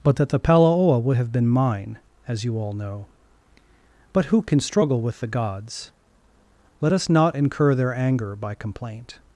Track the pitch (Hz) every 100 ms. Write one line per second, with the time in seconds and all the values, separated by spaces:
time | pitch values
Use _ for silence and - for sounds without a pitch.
0 | 147 127 143 139 - 165 165 170 185 123
1 | 120 123 117 123 117 123 131 101 107 110
2 | _ _ - 113 117 110 107 104 101 101
3 | 95 _ _ _ _ _ _ _ _ _
4 | _ 190 - 220 - 147 - 208 151 123
5 | 117 - 117 120 110 98 110 - - _
6 | _ _ _ _ _ _ _ _ 151 185
7 | - 160 165 139 143 - 143 131 127 123
8 | 127 127 104 101 104 104 110 - 117 110
9 | 117 - _